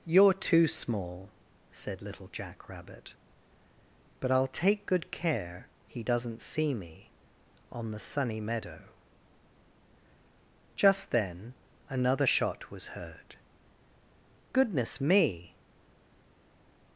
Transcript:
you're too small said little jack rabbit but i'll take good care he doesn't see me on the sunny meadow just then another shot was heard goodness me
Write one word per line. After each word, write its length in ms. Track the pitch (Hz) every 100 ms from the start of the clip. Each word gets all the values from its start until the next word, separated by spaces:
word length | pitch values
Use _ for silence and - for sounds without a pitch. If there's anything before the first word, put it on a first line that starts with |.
you're 300 | - 170 202
too 340 | 185 - 165 165
small 640 | - - 110 90 90 98 _ _ _ _
said 300 | - - 95
little 260 | 101 95 95
jack 400 | - 92 - -
rabbit 460 | 90 85 107 - - _ _ _ _ _ - _ _ _ _
but 120 | 123
i'll 180 | 131 131
take 380 | - 185 208 -
good 240 | 180 -
care 580 | - 170 120 87 87 127 _
he 160 | _ 127
doesn't 400 | 113 120 120 113
see 320 | - - 156
me 400 | 123 85 82 - _ _ _ _ _ _
on 200 | 123 113
the 80 | 107
sunny 420 | - - 127 110
meadow 480 | 107 113 87 80 - - _ _ _ _ _ _ - _ _ - _ - _ _ _ _ _
just 360 | - 196 190 -
then 420 | 120 95 85 113 - _ _ -
another 380 | 131 127 131
shot 460 | 139 - 107 90 -
was 260 | 101 - 101
heard 400 | 82 82 - - _ _ - _ _ _ _ - _ - _
goodness 480 | 254 247 165 113 -
me 560 | 139 196 143 85 87 - _ _ _ _ _ - _ _ _ _ _ _ -